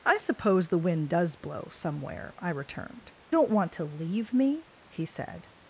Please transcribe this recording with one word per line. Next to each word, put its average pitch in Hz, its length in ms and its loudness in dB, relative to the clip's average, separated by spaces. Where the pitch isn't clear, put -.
"I 381 120 6
suppose 190 500 2
the 185 100 2
wind 160 320 2
does 170 260 2
blow - 360 -10
somewhere," - 680 -6
I 180 100 -4
returned. - 600 -8
"Don't 320 200 6
want 196 220 2
to 165 120 -4
leave 165 480 -4
me?" 277 340 2
he - 160 -6
said. - 460 -8